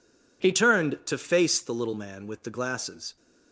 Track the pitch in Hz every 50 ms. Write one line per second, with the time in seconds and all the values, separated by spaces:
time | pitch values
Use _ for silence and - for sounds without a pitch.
0 | _ _ _ _ _ _ _ _ - 190 185 - 214 240 226 190 160 147 139 -
1 | - - 151 127 - - 175 175 170 151 - - - - 117 117 120 113 110 107
2 | 101 98 95 98 101 104 110 - - 120 98 117 123 127 127 117 - - 87 85
3 | - - - _ _ _ _ _ _ _